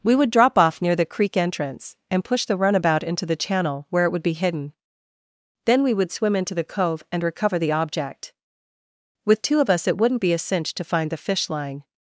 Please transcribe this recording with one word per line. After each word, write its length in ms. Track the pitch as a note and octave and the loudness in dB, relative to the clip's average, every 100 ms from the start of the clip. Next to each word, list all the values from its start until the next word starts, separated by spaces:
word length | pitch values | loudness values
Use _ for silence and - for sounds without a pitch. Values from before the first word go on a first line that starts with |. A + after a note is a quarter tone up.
We 120 | G#3+ | 2
would 160 | C4 C#4 | 2 4
drop 260 | A3+ B3+ - | 6 6 6
off 240 | E3 - | 4 2
near 140 | F3 | 0
the 100 | F3 | 0
creek 320 | E3 - G3+ F#3+ | 0 0 0 0
entrance 580 | F3 - C#3+ - - - _ | -2 -2 -6 -8 -18 -20 _
and 140 | F#3 | -4
push 220 | - B3 | 0 -4
the 120 | - F#3 | -2 0
runabout 460 | F#3+ G3+ E3 D#3 | 2 2 2 0
into 220 | - E3+ | -2 -4
the 100 | D#3+ | -2
channel 500 | E3 - F#3+ E3 C#3 - | -4 0 0 0 -4 -2
where 160 | F3 | 0
it 60 | F3 | 0
would 120 | E3+ | 0
be 100 | E3+ | -2
hidden. 400 | D#3+ F3+ E3 C#3+ _ _ _ _ _ _ _ _ _ | 0 -2 -2 -8 _ _ _ _ _ _ _ _ _
Then 180 | - B3+ | 0 2
we 100 | C#4 | 2
would 180 | G3+ F3+ | 0 -2
swim 240 | - G#3+ | -2 0
into 200 | G3 F#3 | 0 -2
the 80 | E3+ | -4
cove 400 | D#3 - F3 D#3+ - | -6 -2 -2 -2 -6
and 100 | F3 | -4
recover 380 | E3+ - G#3 F3 | -4 -2 -2 0
the 120 | D#3+ | 0
object. 640 | D#3 D#3+ - C#3 - - _ _ _ _ _ _ _ _ _ | 0 -2 -4 -8 -10 -18 _ _ _ _ _ _ _ _ _
With 180 | - G#3+ | 0 0
two 160 | - D4+ | 2 0
of 100 | B3 | 2
us, 180 | F3 - | 2 0
it 100 | F3 | 0
wouldn't 240 | A#3 B3 | 0 2
be 120 | F3+ | 0
a 60 | E3+ | -2
cinch 340 | - F3+ D#3+ | -2 -4 -4
to 100 | - | -8
find 280 | E3+ E3 D#3 | -4 -2 -2
the 60 | D#3 | -4
fish 320 | - F#3+ - | -4 -4 -4
line." 340 | D3+ C#3+ C#3 _ _ | -6 -6 -10 _ _